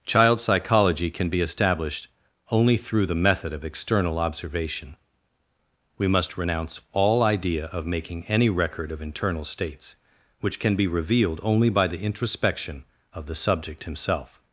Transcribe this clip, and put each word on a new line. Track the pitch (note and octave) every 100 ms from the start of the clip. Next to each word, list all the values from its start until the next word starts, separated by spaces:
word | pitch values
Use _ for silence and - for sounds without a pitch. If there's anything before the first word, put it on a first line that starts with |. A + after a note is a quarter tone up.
Child | - A2+ A2+ A#2
psychology | - F#2+ - A2 G2 D#2+ E2+
can | - F2+
be | F2
established | E2 - G2 E2 D#2 - - _ _ _ _
only | A2+ A#2+
through | A2+ - A2
the | F#2
method | E2 F#2+ F#2 E2
of | D2+
external | D#2 - - G#2+ F2 E2
observation. | E2 D2+ D#2+ E2 D#2+ - C#2 - _ _ _ _ _ _ _ _ _ _
We | G2
must | F#2+ E2+ -
renounce | E2+ E2 E2 - _
all | G2 G2+ A#2
idea | A2 G#2 F2 D#2+ D#2
of | F2+
making | D#2+ E2+ - E2+ E2
any | G#2+ A#2+
record | F2+ E2 - D#2
of | D#2
internal | D#2 D2+ G2+ E2
states, | D2+ - E2+ D2 - - _ _ _ _
which | G2+ -
can | A2 F#2+
be | F#2+
revealed | E2+ E2 A#2+ F#2+ D#2+
only | A2 A2 A#2
by | G2+ F2+
the | E2+
introspection | G#2 G#2+ A#2 - G#2 - - C#2 - _ _
of | F2 D2+
the |
subject | D#2 - F2 D#2 D#2
himself. | - D2+ - D#2+ C2+ _ _